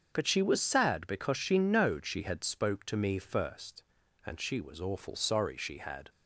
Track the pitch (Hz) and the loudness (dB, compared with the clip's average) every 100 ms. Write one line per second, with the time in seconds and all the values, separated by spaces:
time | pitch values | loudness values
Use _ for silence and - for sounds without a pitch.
0 | _ - 147 196 196 - - 269 196 85 | _ -4 2 2 4 4 4 4 4 2
1 | - 98 - 135 - 190 190 220 151 78 | -4 -4 -2 -2 2 4 6 4 4 0
2 | - 92 95 85 - - 107 101 - 107 | -4 -6 -4 -4 -4 0 0 0 -2 0
3 | 101 95 - 110 76 - - - _ _ | 2 0 0 -2 -2 -6 -16 -16 _ _
4 | _ _ - - - 131 71 67 92 98 | _ _ -12 -8 -4 -4 -6 -6 -4 -4
5 | - - - 110 90 65 - 71 - 69 | -8 -4 0 2 2 -2 -8 -8 -10 -10
6 | - _ | -14 _